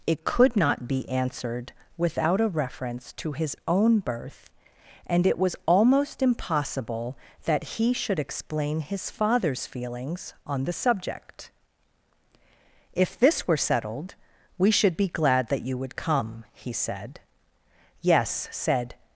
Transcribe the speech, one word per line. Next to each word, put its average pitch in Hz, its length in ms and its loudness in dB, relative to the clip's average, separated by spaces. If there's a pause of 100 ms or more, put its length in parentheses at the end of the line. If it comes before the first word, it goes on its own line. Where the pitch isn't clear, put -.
It 165 180 0
could 247 300 4
not 143 320 0
be 131 200 -2
answered 127 640 -4 (240)
without 170 440 0
a 226 80 2
reference 127 640 -4
to 156 200 -6
his 147 220 -4 (120)
own 208 320 4
birth, 123 500 -8 (560)
and 175 220 2
it 190 100 4
was 185 180 0 (120)
almost 247 560 4
impossible 131 920 -2 (280)
that 151 180 2 (120)
he 233 180 2
should 185 260 -2
explain 151 640 -2
his 190 300 -6
father's 208 560 0
feelings 123 680 -6 (140)
on 135 180 -2
the 175 80 -2
subject. - 760 -4 (1400)
"If - 260 0
this - 280 4
were 160 100 2
settled, 123 580 -2 (420)
we 196 140 4
should 185 260 2
be 202 100 2
glad 131 420 2
that 139 140 0
you 131 140 -2
would 131 180 -6
come," 113 500 -2 (100)
he - 180 -8
said. 104 460 -6 (840)
"Yes," 151 500 2
said 123 440 -2 (200)